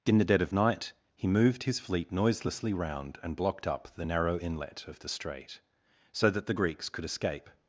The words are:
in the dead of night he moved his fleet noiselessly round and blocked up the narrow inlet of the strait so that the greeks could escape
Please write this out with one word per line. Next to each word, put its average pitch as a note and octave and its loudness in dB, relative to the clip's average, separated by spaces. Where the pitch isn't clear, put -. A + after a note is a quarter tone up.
in A2 8
the G#2 6
dead G2 6
of - 0
night G#2 2
he - -2
moved A#2 4
his B2 -4
fleet F2+ -4
noiselessly G#2+ 0
round D2 -6
and E2 -6
blocked F2+ -2
up C#2+ -4
the E2+ -6
narrow E2+ 0
inlet E2 -8
of D2 -16
the - -12
strait - -10
so A2 4
that G2+ -4
the F2+ -2
greeks E2+ -2
could - -10
escape D#2 -6